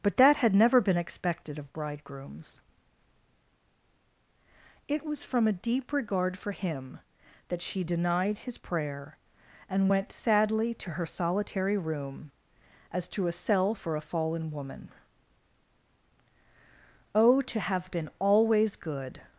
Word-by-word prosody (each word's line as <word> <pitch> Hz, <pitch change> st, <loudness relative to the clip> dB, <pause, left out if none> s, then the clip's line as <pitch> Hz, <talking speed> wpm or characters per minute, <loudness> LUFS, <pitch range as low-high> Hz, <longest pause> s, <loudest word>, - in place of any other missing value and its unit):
But 205 Hz, -, +1 dB
that 280 Hz, +3 st, +9 dB
had 230 Hz, -6 st, +3 dB
never 240 Hz, +5 st, +7 dB
been 190 Hz, -4 st, +2 dB
expected 170 Hz, -3 st, -3 dB
of 140 Hz, -1 st, -13 dB
bridegrooms. 150 Hz, -1 st, -8 dB, 2.3 s
It 300 Hz, +2 st, -2 dB
was 300 Hz, -1 st, -4 dB
from 240 Hz, -4 st, +2 dB
a 215 Hz, -, +3 dB
deep 240 Hz, +8 st, -2 dB
regard 190 Hz, -9 st, 0 dB
for 205 Hz, -, -5 dB
him 155 Hz, -10 st, -6 dB, 0.5 s
that 175 Hz, -1 st, -3 dB
she 185 Hz, +1 st, -1 dB
denied 175 Hz, +4 st, 0 dB
his 250 Hz, -2 st, -8 dB
prayer 150 Hz, -2 st, -5 dB, 0.5 s
and 195 Hz, 0 st, +2 dB
went 195 Hz, 0 st, +1 dB
sadly 220 Hz, +1 st, +2 dB
to 185 Hz, -6 st, -7 dB
her 170 Hz, +2 st, -3 dB
solitary 190 Hz, +3 st, -1 dB
room 150 Hz, -4 st, -6 dB, 0.6 s
as 180 Hz, 0 st, -2 dB
to 190 Hz, -4 st, -1 dB
a -, -, 0 dB
cell 195 Hz, +3 st, +2 dB
for 165 Hz, -7 st, -4 dB
a -, -, -2 dB
fallen 160 Hz, +1 st, -3 dB
woman. 145 Hz, -3 st, -9 dB, 2.2 s
Oh, 240 Hz, +5 st, +7 dB
to 240 Hz, -4 st, -1 dB
have 185 Hz, -2 st, -2 dB
been 165 Hz, -4 st, -4 dB
always 215 Hz, +1 st, +4 dB
good! 135 Hz, -5 st, -7 dB
185 Hz, 130 wpm, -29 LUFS, 160-215 Hz, 2.3 s, that